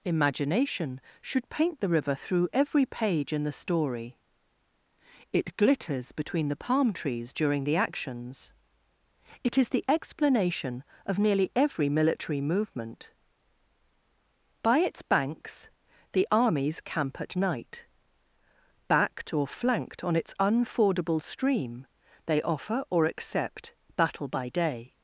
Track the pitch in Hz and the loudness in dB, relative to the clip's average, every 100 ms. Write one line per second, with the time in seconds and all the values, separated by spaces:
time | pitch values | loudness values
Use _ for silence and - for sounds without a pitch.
0 | 185 165 143 131 143 185 277 - 147 131 | 0 2 2 2 0 0 0 -2 -6 -6
1 | - - - 262 - - 339 330 175 165 | -14 -16 -4 -4 -4 0 0 0 2 2
2 | 143 139 - 180 175 254 285 294 262 - | 2 -4 0 0 2 2 2 2 2 0
3 | 214 165 143 151 147 - - 170 147 120 | 0 0 0 -2 -2 -4 -2 0 0 -4
4 | 117 - _ _ _ _ _ _ _ _ | -8 -14 _ _ _ _ _ _ _ _
5 | _ - - 180 - - 214 277 - 135 | _ -20 -4 -2 -2 2 4 4 0 -4
6 | 123 - 147 170 147 143 - 269 254 180 | -4 -8 -4 0 0 -2 0 2 2 0
7 | 147 120 120 - 151 143 139 160 214 - | -4 -4 -6 -2 0 2 0 0 0 -4
8 | - 120 120 135 - _ _ _ _ _ | -8 -8 -10 -10 -12 _ _ _ _ _
9 | _ _ _ - 240 262 254 233 - 320 | _ _ _ -6 0 2 2 0 2 0
10 | - - 294 247 180 170 131 123 - - | 0 0 4 4 2 0 -4 -6 -10 -10
11 | - 180 208 196 190 240 285 - 143 151 | -4 2 4 4 2 2 2 2 2 4
12 | 156 - - 143 143 185 214 - 113 - | 2 2 -4 -2 0 0 -2 -6 -8 -12
13 | - _ _ _ _ _ _ _ _ _ | -20 _ _ _ _ _ _ _ _ _
14 | _ _ _ _ _ _ 226 269 359 - | _ _ _ _ _ _ 2 4 2 -2
15 | - 180 135 160 - - - _ _ _ | 0 2 2 -6 -12 -16 -18 _ _ _
16 | _ 185 - 220 240 156 139 160 - 165 | _ -2 2 4 4 2 0 -4 -6 -4
17 | 139 - - 180 190 131 - - - _ | -4 -4 -6 -2 0 -2 -8 -18 -20 _
18 | _ _ _ _ _ _ _ _ _ 151 | _ _ _ _ _ _ _ _ _ 2
19 | 180 - - 156 143 - 247 214 127 - | 2 -4 -4 -2 -2 -2 -2 -2 -4 -6
20 | 175 165 - - 196 233 240 - 202 185 | -2 -2 -2 -2 2 2 0 2 2 2
21 | 165 160 - - 269 254 123 120 135 _ | 0 -2 -4 -2 0 0 -2 -8 -14 _
22 | _ _ - 151 - 151 - 233 - 175 | _ _ -2 -2 0 -4 -2 -4 0 0
23 | 160 - - 175 127 - - _ _ - | 0 -2 -6 -4 -4 -8 -16 _ _ -2
24 | 160 - 139 139 127 175 170 120 117 _ | 0 0 -6 -4 -4 -2 -2 -4 -12 _